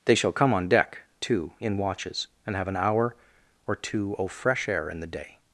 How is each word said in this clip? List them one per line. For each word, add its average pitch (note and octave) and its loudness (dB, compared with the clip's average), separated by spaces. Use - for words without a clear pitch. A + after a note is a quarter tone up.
They A#2 8
shall G2 0
come C3+ 4
on F2+ 0
deck, G2+ 2
too, E2+ -2
in G#2 -2
watches, F#2+ -4
and G#2+ -4
have F#2+ -2
an F#2+ -4
hour G#2+ 2
or G#2 0
two G2+ -4
o' F#2+ -2
fresh - -2
air D#2 -2
in E2 -8
the E2 -6
day. D#2 -12